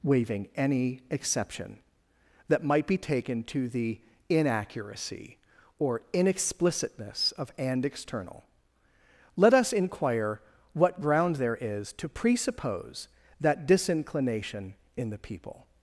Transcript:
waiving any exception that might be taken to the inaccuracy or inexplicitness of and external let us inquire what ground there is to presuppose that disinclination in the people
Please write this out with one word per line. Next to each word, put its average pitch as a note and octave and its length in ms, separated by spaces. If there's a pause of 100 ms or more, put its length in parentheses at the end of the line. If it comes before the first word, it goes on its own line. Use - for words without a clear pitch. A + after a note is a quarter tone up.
waiving A#2 520
any C3 560
exception G#2 640 (720)
that D3+ 160
might D3 240
be F#3+ 100
taken B2 460
to B2+ 260
the A2+ 300 (300)
inaccuracy A2+ 1080 (400)
or B2 240 (100)
inexplicitness - 1300
of C3+ 180
and C3 300
external - 600 (920)
let G#3+ 160
us B3+ 180
inquire A#2+ 680 (320)
what F3 280
ground D#3 340
there B2 260
is G#2 340
to - 140
presuppose - 1000 (320)
that D3 260
disinclination C3 1080 (200)
in A#2+ 140
the G#2 100
people - 500 (140)